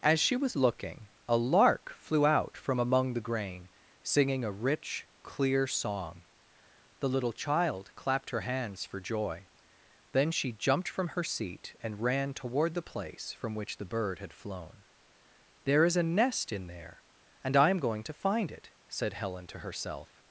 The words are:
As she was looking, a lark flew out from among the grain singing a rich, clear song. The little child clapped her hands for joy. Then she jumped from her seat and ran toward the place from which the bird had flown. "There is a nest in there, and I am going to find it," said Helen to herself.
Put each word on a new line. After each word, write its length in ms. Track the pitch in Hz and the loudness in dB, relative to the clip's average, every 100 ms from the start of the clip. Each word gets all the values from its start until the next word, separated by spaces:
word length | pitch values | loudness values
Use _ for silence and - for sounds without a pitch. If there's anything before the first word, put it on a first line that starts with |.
As 160 | 147 160 | 4 2
she 160 | - | 2
was 200 | 254 269 | 2 0
looking, 540 | - 127 - 92 87 110 _ - | 4 2 2 -10 -10 -16 _ 0
a 80 | 120 | 2
lark 560 | 120 175 233 123 - | 4 6 6 4 -4
flew 320 | - - 156 | -16 0 4
out 320 | 147 143 - - | 6 4 0 -4
from 220 | - 123 | -2 2
among 340 | 123 131 131 | 4 4 2
the 80 | 120 | -2
grain 480 | 107 117 98 90 90 _ _ _ | -2 -4 -4 -8 -14 _ _ _
singing 400 | - 151 139 131 | 0 2 4 2
a 80 | 113 | -2
rich, 560 | 98 120 156 - - - _ | -2 0 -2 -4 -8 -10 _
clear 460 | - - 135 135 135 | -14 0 2 2 0
song. 560 | - 113 101 82 90 - _ _ _ _ _ _ _ | -2 -2 -4 -6 -10 -20 _ _ _ _ _ _ _
The 80 | 135 | 0
little 240 | 131 120 | 2 0
child 580 | - - 151 175 95 - | -4 -2 2 2 -2 -10
clapped 380 | - - 135 - | -6 0 0 0
her 100 | 117 | -4
hands 420 | 95 131 113 98 | -2 -2 -4 -6
for 160 | - 98 | -8 -8
joy. 460 | 92 110 101 85 95 _ _ _ _ _ _ | -4 -2 -2 -4 -10 _ _ _ _ _ _
Then 200 | 131 156 | 2 2
she 200 | - 131 | 0 -4
jumped 360 | 110 - 147 185 | -2 2 2 0
from 220 | - 175 | -2 -2
her 140 | - | -2
seat 520 | 165 - 95 90 - - | -4 -4 -4 -6 -16 -8
and 180 | 113 104 | -6 0
ran 320 | 117 135 139 | 0 2 -2
toward 400 | 139 123 127 165 | -4 -4 0 0
the 80 | 165 | -2
place 500 | - - 92 - - - | -6 -6 -6 -8 -12 -6
from 160 | 113 | -4
which 240 | 107 101 - | -4 -6 -8
the 80 | |
bird 320 | 95 113 104 90 | -4 -2 -2 -4
had 160 | 92 | -10
flown. 480 | - 101 95 80 - _ _ _ _ _ _ _ _ | -10 -10 -8 -10 -16 _ _ _ _ _ _ _ _
"There 200 | - 143 | 2 4
is 100 | 170 | 4
a 80 | 175 | 4
nest 480 | 165 175 254 - - | 2 2 2 0 -4
in 140 | 101 | -6
there, 380 | 90 87 85 - _ _ _ _ | -6 -10 -14 -18 _ _ _ _
and 120 | 131 | 2
I 140 | 139 156 | 6 6
am 80 | 190 | 4
going 260 | 127 107 | 0 -2
to 80 | 110 | -6
find 380 | 147 190 220 175 | -2 0 0 -2
it," 200 | - - _ _ | -6 -16 _ _
said 240 | - 110 | -4 -4
Helen 320 | 107 101 92 90 | -2 -6 -6 -10
to 120 | 90 | -10
herself. 580 | 98 - 98 73 73 _ _ | -8 -8 -6 -8 -10 _ _